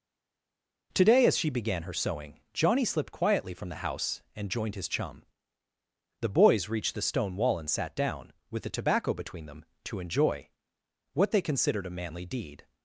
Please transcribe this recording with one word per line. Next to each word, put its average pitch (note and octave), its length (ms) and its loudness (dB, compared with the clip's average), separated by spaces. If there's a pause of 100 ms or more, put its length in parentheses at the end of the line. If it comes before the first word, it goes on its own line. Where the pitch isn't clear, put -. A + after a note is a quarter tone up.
(920)
Today, A#3 320 8
as E3 120 4
she D#3 120 0
began G#2 340 -2
her F2 100 -6
sewing, D2+ 480 -4 (120)
Johnny A3+ 300 2
slipped - 300 -2
quietly E3+ 400 0
from F#2 160 -8
the E2 120 -8
house D2 400 -4 (140)
and G#2 160 -6
joined A2 240 -4
his F#2+ 140 -6
chum. D2 340 -6 (960)
The A2 100 0
boys C3 380 6
reached A2 280 -2
the G#2+ 60 -4
stone G2 360 -2
wall A2 200 2
and D#2 120 -6
sat E2+ 260 -4
down, F2+ 380 -4 (160)
with A2+ 140 -6
the G#2+ 60 -6
tobacco C#3+ 440 0
between E2+ 320 -6
them, D2 180 -14 (220)
to G2+ 160 -6
enjoy(?) F2 480 0 (640)
what F#3+ 180 2
they G#3 100 2
considered G#2+ 440 -2
a F2+ 120 -6
manly F2 280 -6
deed. E2+ 400 -8 (200)